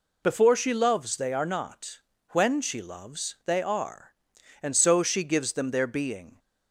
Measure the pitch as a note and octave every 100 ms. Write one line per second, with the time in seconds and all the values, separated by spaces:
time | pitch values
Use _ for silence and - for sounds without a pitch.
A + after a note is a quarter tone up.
0 | _ _ F3 D#3+ A3+ A#3+ C4 A3+ A#3 A3
1 | B2 - B2+ C3+ D#3+ F#3 F#2+ - - -
2 | _ _ _ E3 G#3+ D4 - A#2+ F2+ F2
3 | G2+ D3+ - - - F3+ F3+ G#3 C3+ -
4 | - _ _ _ - - D3 C3+ E3+ F3
5 | E3+ G3 D3+ D#3 C3 - C3+ B2+ C3 C#3+
6 | C#3 G2 E2 - _ _ _